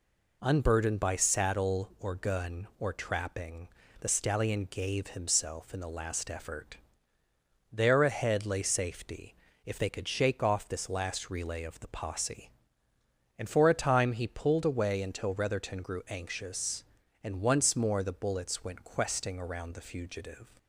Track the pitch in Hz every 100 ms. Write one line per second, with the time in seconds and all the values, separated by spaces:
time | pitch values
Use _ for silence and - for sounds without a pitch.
0 | _ _ _ _ 127 151 123 113 110 104
1 | 95 95 - - 95 98 95 95 95 -
2 | 104 92 104 92 87 85 98 _ 104 -
3 | - 87 90 - 82 82 85 - - -
4 | - - - 107 110 104 95 - 95 98
5 | 98 98 85 - 82 80 - 95 85 82
6 | 80 82 - 80 - 76 - - _ _
7 | _ _ _ _ _ _ _ 110 113 135
8 | 147 - 120 104 104 98 - - 90 -
9 | - 82 - _ _ _ - - 101 -
10 | 90 - 131 - 110 104 - 92 - 92
11 | 92 - - 90 82 82 82 - - -
12 | 80 - - - - _ _ _ _ _
13 | _ _ _ - 110 156 160 160 139 127
14 | 123 117 117 - 147 160 160 127 104 98
15 | 95 - 104 95 104 101 - 95 92 90
16 | - 95 87 - 95 - - - - _
17 | _ _ 110 92 107 143 - 123 113 101
18 | 95 87 101 92 85 - 92 90 - -
19 | 110 - 104 90 90 85 85 87 - 90
20 | 85 - 85 82 117 -